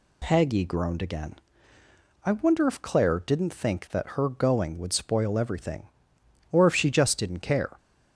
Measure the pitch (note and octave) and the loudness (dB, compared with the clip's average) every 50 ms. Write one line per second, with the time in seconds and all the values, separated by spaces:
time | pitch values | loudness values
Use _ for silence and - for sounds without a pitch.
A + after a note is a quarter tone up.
0 | _ _ _ _ - - E3 E3 E3 C#3 A#2 G2 F2+ E2+ - E2+ F2 F2 E2+ E2 | _ _ _ _ -2 2 4 4 4 4 2 0 0 0 -2 -2 -2 -2 -2 -4
1 | G2 F2 E2+ D#2 D2+ D#2 - - _ _ _ _ _ _ _ - _ _ _ _ | -4 -6 -6 -8 -8 -10 -12 -16 _ _ _ _ _ _ _ -20 _ _ _ _
2 | _ _ _ _ _ F#3 G#3 G#3+ - E4 E4 E4 D#4 C#4 - - - - - D#3 | _ _ _ _ _ -4 -2 2 2 2 2 4 2 0 0 -4 -10 0 2 4
3 | G#2+ E2+ D#2+ F2+ F2+ - C#3 D#3 F#3 E3+ - - - A#2 F#2 F2 - - - F#2+ | 4 4 2 0 0 -2 -2 0 0 -4 -4 -2 -2 -2 -2 -2 -6 -6 -6 -6
4 | - - - - C#3 C#3 B2+ _ - C3 C3 A#2 F#2 D#2 D#2+ E2+ F2 F2+ - - | -6 -4 -4 -2 -2 -2 -2 _ 0 2 2 2 0 -4 -6 -8 -6 -4 -4 -6
5 | - - A2+ A2 A2 G#2 G#2 A2 A#2 A#2 G2 E2 - - D#2 - - - _ _ | -4 -2 0 0 0 0 0 -2 -2 -2 -4 -8 -6 -10 -10 -10 -14 -20 _ _
6 | _ _ _ _ _ _ _ _ _ _ - E3 F#3 F3 - - - D3 B2+ D#3 | _ _ _ _ _ _ _ _ _ _ 4 6 6 6 4 2 0 2 2 2
7 | - - - - A2 F2+ F2+ F2+ - - C#3+ B2+ E2+ - - - _ _ _ _ | 2 2 0 -2 -4 -6 -6 -8 -4 -2 -2 -2 -2 -4 -10 -20 _ _ _ _
8 | _ _ _ | _ _ _